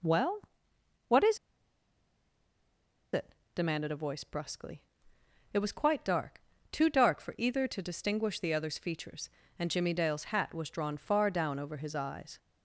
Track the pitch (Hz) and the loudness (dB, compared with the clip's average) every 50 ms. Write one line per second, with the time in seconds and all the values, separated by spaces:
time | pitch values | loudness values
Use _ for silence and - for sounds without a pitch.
0 | - 160 160 175 247 339 415 415 - _ _ _ _ _ _ _ _ _ _ _ | 4 4 4 4 4 2 -2 -4 -10 _ _ _ _ _ _ _ _ _ _ _
1 | _ _ 233 262 392 440 415 - _ _ _ _ _ _ _ _ _ _ _ _ | _ _ 6 6 6 6 4 2 _ _ _ _ _ _ _ _ _ _ _ _
2 | _ _ _ _ _ _ _ _ _ _ _ _ _ _ _ _ _ _ _ _ | _ _ _ _ _ _ _ _ _ _ _ _ _ _ _ _ _ _ _ _
3 | _ _ - - - - _ _ _ _ _ - 170 165 151 151 151 147 151 143 | _ _ -4 -4 -4 -6 _ _ _ _ _ -2 -2 0 0 -2 -2 -4 -4 -4
4 | 160 147 139 147 - _ - 151 151 - - - - - - 147 _ _ _ _ | -4 -6 -6 -6 -10 _ -8 -8 -8 -8 -12 -12 -12 -14 -14 -14 _ _ _ _
5 | _ - - _ _ _ _ _ _ _ - 208 202 208 - - - 294 311 - | _ -20 -20 _ _ _ _ _ _ _ -2 -2 -2 -2 -4 2 2 2 2 2
6 | - - 180 156 - - _ - _ _ _ _ _ _ - - 311 320 - 269 | 0 0 0 0 -2 -6 _ -20 _ _ _ _ _ _ 0 2 2 4 6 6
7 | 254 190 147 - - - - - 220 247 233 269 262 254 - - 170 - 170 - | 6 6 4 0 -8 -14 -6 -2 -2 0 0 0 -2 -2 -4 -6 -6 -6 -8 -4
8 | - 202 208 214 220 214 190 - - 165 156 156 156 156 - - - 175 165 - | -2 -2 0 0 0 -2 -2 -2 -2 0 0 0 -2 -4 -8 -6 -6 -6 -6 -6
9 | - - - 143 - - _ _ _ _ _ - 175 170 - 180 175 175 170 170 | -10 -14 -12 -12 -14 -14 _ _ _ _ _ -6 -4 -2 0 2 2 2 2 2
10 | 165 156 151 151 - - - 196 156 - - 160 156 - - - 156 151 147 147 | 2 2 0 -2 -4 -2 0 0 0 -2 -4 -8 -8 -6 -4 -4 -4 -4 -4 -6
11 | - - 208 208 208 202 175 175 160 151 139 139 143 147 156 131 147 151 156 147 | -2 2 2 4 4 2 2 0 0 0 -2 -4 -4 -6 -6 -6 -6 -6 -4 -4
12 | 139 139 147 - - - - - _ _ _ _ | -4 -4 -6 -10 -12 -14 -18 -20 _ _ _ _